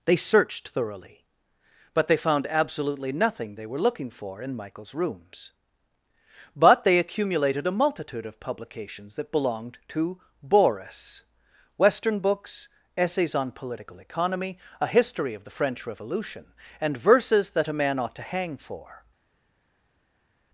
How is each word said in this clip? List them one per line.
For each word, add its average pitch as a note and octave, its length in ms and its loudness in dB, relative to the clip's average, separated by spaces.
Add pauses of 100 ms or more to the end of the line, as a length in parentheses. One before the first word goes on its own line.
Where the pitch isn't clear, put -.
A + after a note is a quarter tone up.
They F3+ 100 4
searched - 540 2
thoroughly, G2+ 560 -8 (680)
but D#3 140 2
they D#3+ 100 6
found D3 300 0
absolutely C#3+ 640 -2
nothing C#3+ 440 -2
they A2 120 -10
were C3 140 -6
looking G#3 280 0
for G2+ 320 -10
in C3 140 -8
Michael's G#2+ 400 -12
rooms. B2+ 560 -6 (1040)
But F3+ 280 8
they F3+ 160 6
accumulated D#3+ 680 0
a F3+ 40 0
multitude G3+ 540 -2
of G#2+ 140 -12
publications G#2+ 760 -10
that D3 160 -8
belonged B2 460 -2 (120)
to F3 300 -4 (220)
Boris: C3+ 840 2 (520)
Western G#3 420 4
books, G3 480 -2 (300)
essays F3 380 2
on C3 160 -2
political A2 480 -12
economy, F3+ 580 -4 (240)
a C#3+ 60 0
history D3+ 480 0
of G2 80 -16
the - 100 -16
French C3+ 320 -4
Revolution, A2+ 600 -8 (340)
and D3+ 160 -2
verses G#3 540 6
that D#3 160 0
a D3+ 120 -4
man C#3 200 0
ought A#2 160 -4
to - 80 -12
hang F3+ 340 -6
for. - 480 -14 (1500)